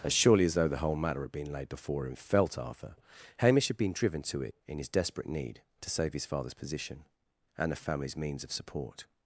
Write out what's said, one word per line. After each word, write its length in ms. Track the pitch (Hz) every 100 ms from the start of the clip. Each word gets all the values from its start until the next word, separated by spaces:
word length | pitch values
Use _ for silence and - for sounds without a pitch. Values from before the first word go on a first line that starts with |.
As 100 | 76
surely 320 | - 123 104
as 100 | 87
though 120 | 85 80
the 100 | 69
whole 180 | 78
matter 260 | 76 80 69
had 100 | 67
been 200 | 73 71
laid 180 | 69 67
before 380 | 71 - 71 65
him, 80 |
felt 420 | 65 - 101 92 -
Arthur, 380 | 60 60 - - _ - - -
Hamish 300 | 123 135 -
had 100 | 120
been 160 | 101
driven 300 | 90 110 80
to 180 | - 71
it 140 | 64 - -
in 120 | 73
his 100 | 69
desperate 380 | 95 90 - -
need, 340 | 78 62 53 _ _
to 80 | -
save 240 | - 80
his 120 | 73
father's 300 | - 73 62
position, 500 | - 65 76 - 69 76 _ _ _ _ -
and 140 | 82
the 40 |
family's 420 | 73 - 71 67 -
means 260 | 76 69
of 80 | -
support. 540 | - - 76 60 - - _